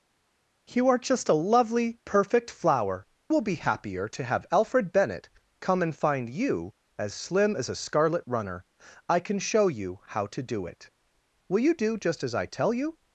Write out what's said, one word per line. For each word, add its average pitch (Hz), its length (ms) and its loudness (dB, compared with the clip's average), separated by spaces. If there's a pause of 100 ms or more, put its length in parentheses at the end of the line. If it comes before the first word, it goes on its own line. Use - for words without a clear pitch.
(680)
"You 247 220 2
are 254 80 6
just - 320 -2
a 165 80 6
lovely 233 680 2
perfect 202 440 2
flower, 107 540 0 (260)
will 311 100 4
be 196 140 -2
happier 104 540 -2
to - 140 -8
have 117 280 -2
Alfred 214 400 2
Bennett 143 380 0 (300)
come 185 220 0
and 160 140 -2
find 135 340 -2
you 123 460 -4 (200)
as 107 160 -6
slim 202 440 -2
as 120 140 -6
a 95 120 -8
scarlet 160 460 0
runner, 101 380 -6 (440)
I 175 100 4
can 196 200 -4
show 208 260 2
you 98 400 -4
how 104 220 -4
to - 160 -10
do 107 240 -6
it. - 240 -18 (560)
Will 214 160 0
you 330 100 4
do 220 240 -2
just 170 240 -2
as 117 140 -4
I 95 100 0
tell 180 260 -2
you?" 285 280 -6 (140)